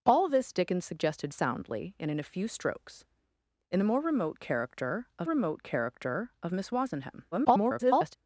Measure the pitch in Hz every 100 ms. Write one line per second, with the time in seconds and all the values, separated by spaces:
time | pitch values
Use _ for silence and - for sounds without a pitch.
0 | - 277 370 269 - - 180 180 - 160
1 | 156 - 143 - 135 113 - 110 175 -
2 | 151 151 147 180 220 - 139 - - -
3 | _ _ _ _ _ _ _ 185 208 247
4 | 330 285 160 - - 123 120 - 127 190
5 | 247 - 302 311 175 - - 135 117 _
6 | 127 135 208 _ 160 185 190 247 262 147
7 | 131 - - 180 285 240 220 - 254 262
8 | - -